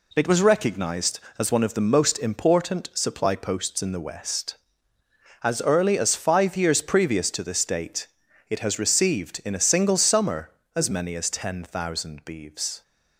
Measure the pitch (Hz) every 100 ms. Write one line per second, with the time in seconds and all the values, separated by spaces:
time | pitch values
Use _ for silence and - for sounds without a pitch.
0 | _ - 156 180 208 208 123 92 85 87
1 | - - - - 107 117 113 - 104 143
2 | 151 - 117 104 156 175 170 180 - -
3 | 120 - 98 98 - 95 - - 95 92
4 | 73 85 - - - - _ _ _ _
5 | _ _ _ _ 120 117 - 156 196 202
6 | 110 - - 175 196 185 175 143 - 190
7 | 175 101 85 - 90 90 - 87 85 -
8 | - _ _ _ _ 107 110 98 104 -
9 | 190 123 82 - 104 95 - 170 196 190
10 | - 160 208 80 - _ _ 165 120 92
11 | 87 85 - - 101 92 80 90 85 82
12 | 82 73 - 80 76 - - - _ _
13 | _